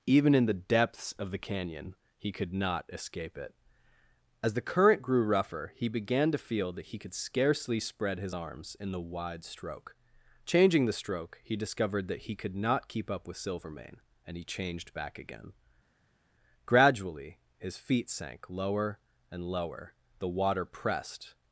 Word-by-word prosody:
Even 145 +2 +8
in 130 -3 +7
the 110 - +3
depths 115 +5 +2
of 100 -3 -7
the 100 - -3
canyon 90 -2 -6 0.2
he 105 - -4
could 95 -1 -5
not 95 -2 -1
escape - - -8
it. - - -10 0.9
As 110 -1 +2
the 125 - -1
current 200 - +7
grew 125 -2 +3
rougher 105 -3 0
he 120 - -1
began 125 +7 +2
to 145 - +1
feel 105 -9 -2
that - - -11
he - - -9
could - - -13
scarcely 135 -2 +1
spread 100 -3 -3
his 95 -2 -5
arms 85 -3 -8
in 100 -1 -6
the 90 - -4
wide 85 -1 -7
stroke. - - -10 0.5
Changing 170 -7 +7
the 105 - +2
stroke 85 -2 -6
he 110 - -4
discovered 105 -2 -1
that - - -5
he 110 - -7
could 100 -2 -6
not 115 +7 +1
keep 110 -2 -5
up 95 -3 -5
with 90 - -10
Silvermane, 85 -5 -8 0.3
and 85 - -10
he 85 - -9
changed 85 -2 -6
back - - -7
again. - - -14 1.1
Gradually 120 - +6 0.2
his - - -8
feet 125 -3 0
sank - - -7
lower 100 +3 -2 0.3
and 90 -1 -8
lower, 90 -2 -5 0.2
the 90 - -3
water 95 +1 +1
pressed - - -5
100 Hz, 165 wpm, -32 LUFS, 90-120 Hz, 1.1 s, Even